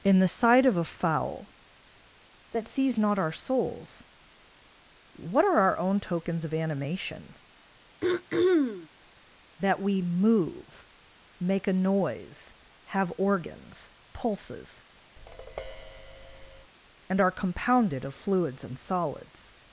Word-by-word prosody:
In 195 -2 +6
the 190 - +6
sight 240 +7 +6
of 255 -9 +4
a 170 - +2
fowl, - - -2 1.0
that 225 -1 -3
sees 270 -2 0
not 205 -2 +2
our 160 -4 0
souls, 255 +9 -3 1.1
what - - +2
are 385 -4 +5
our 190 -2 +4
own 195 +2 +1
tokens 170 -3 -4
of 160 -1 -6
animation? 160 +1 -4 2.2
That 195 -1 +1
we 195 -1 +1
move, 180 +1 +1 0.6
make 190 +1 0
a 195 - +2
noise, 190 0 -1 0.3
have 195 -4 -1
organs, 195 -1 -3 0.2
pulses, 220 -6 -5 2.2
and 190 +2 +2
are 185 -1 +5
compounded 195 - +1
of 135 0 -7
fluids 170 -7 -1
and 125 - -10
solids. 170 -5 -4
190 Hz, 105 wpm, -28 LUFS, 170-205 Hz, 2.2 s, In